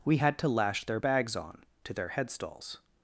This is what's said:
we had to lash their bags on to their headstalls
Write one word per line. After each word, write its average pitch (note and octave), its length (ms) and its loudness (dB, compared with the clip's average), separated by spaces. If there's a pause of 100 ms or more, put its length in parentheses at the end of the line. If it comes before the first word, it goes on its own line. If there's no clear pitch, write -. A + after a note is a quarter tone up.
we D3+ 140 4
had D3 240 4
to D#3+ 100 2
lash G#2+ 360 2
their A2 140 -2
bags A#2+ 400 2
on E2 280 -8 (220)
to - 80 -8
their F#2 160 -4
headstalls - 680 -6 (260)